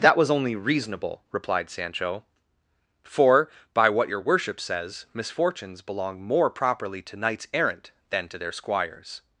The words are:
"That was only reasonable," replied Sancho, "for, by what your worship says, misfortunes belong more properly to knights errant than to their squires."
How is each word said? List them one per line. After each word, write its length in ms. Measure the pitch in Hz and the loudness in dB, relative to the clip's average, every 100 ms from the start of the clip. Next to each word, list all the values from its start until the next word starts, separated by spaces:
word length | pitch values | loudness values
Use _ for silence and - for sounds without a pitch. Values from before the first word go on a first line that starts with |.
"That 160 | 156 170 | 6 6
was 140 | 139 | 4
only 240 | 147 131 | 2 0
reasonable," 640 | 107 104 151 110 95 87 82 _ | -2 -2 -2 -2 -6 -6 -8 _
replied 380 | 101 - 90 85 | -8 -2 -2 -2
Sancho, 560 | - 87 - 90 98 _ _ _ _ _ _ _ _ | -8 -8 -4 -4 -6 _ _ _ _ _ _ _ _
"for, 480 | - - 131 135 156 - _ | -8 4 8 6 4 -12 _
by 120 | - 110 | 4 4
what 200 | 107 - | 4 0
your 120 | 101 | -2
worship 380 | 101 180 - - | 0 0 -2 -8
says, 460 | - 87 87 - - | -6 -6 -6 -12 -10
misfortunes 720 | 117 110 - 170 - 98 90 | -8 -8 0 -2 -2 -14 -14
belong 400 | - 101 95 95 | -8 -6 -4 -6
more 260 | 101 151 147 | -2 2 2
properly 540 | - 127 123 101 95 | 2 -2 0 -6 -8
to 140 | - 101 | -12 -4
knights 280 | 110 110 - | -4 -4 -4
errant 380 | 156 143 87 - _ _ | -2 -2 -2 -14 _ _
than 180 | 98 87 | -4 -4
to 100 | 90 | -8
their 120 | 85 | -8
squires." 720 | - - 98 85 80 - - _ _ | -8 -2 -2 -2 -8 -18 -20 _ _